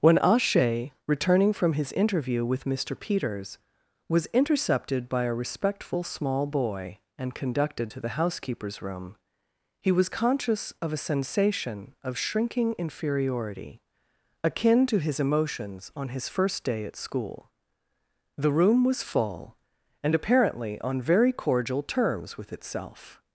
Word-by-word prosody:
When 165 +1 +9
Ashe, 125 - +4
returning 180 +7 +4
from 170 -5 +2
his 150 -2 -2
interview 155 - +1
with 130 +2 -2
Mister 135 -1 -2
Peters, 105 - -3 0.5
was 165 -1 +2
intercepted 260 - +2
by 125 -1 0
a 120 - 0
respectful 175 +9 -3
small 140 -4 -2
boy 105 -10 -3 0.2
and 130 0 -5
conducted 130 -3 -2
to - - -12
the 115 +1 -4
housekeeper's 125 -11 -3
room, 95 +1 -9 0.6
he 190 - +3
was 185 0 +4
conscious 235 0 0
of 160 -2 -3
a 150 - -2
sensation 140 - -1
of 130 -2 -6
shrinking 230 +1 0
inferiority 135 - -3 0.6
akin 230 +9 +5
to 225 -6 +2
his 150 -3 -2
emotions 140 -10 -1
on 140 -2 -5
his 130 0 -4
first 190 0 -1
day 110 -4 -1
at - - -9
school. - - -6 0.9
The 150 +1 +2
room 205 - +5
was 260 0 +2
full 105 -7 -3 0.5
and 150 +2 +2
apparently 160 - +2
on 130 +1 -2
very 210 - +5
cordial 130 - 0
terms 245 - -1
with - - -12
itself. - - -9
145 Hz, 135 wpm, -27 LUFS, 125-195 Hz, 0.9 s, When